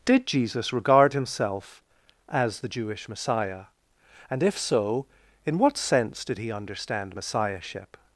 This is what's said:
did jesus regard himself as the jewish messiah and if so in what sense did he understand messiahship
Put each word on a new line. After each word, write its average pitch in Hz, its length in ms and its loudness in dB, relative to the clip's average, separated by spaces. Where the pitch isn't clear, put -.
did 254 220 4
jesus 123 480 -2
regard 135 400 6
himself 117 720 -4
as 120 340 0
the 127 60 -8
jewish 107 400 -8
messiah 101 600 -4
and 131 120 -2
if 196 160 0
so 117 500 0
in 156 120 -2
what 277 180 4
sense - 480 0
did 127 140 -6
he 113 120 -6
understand 104 680 -8
messiahship 98 800 -6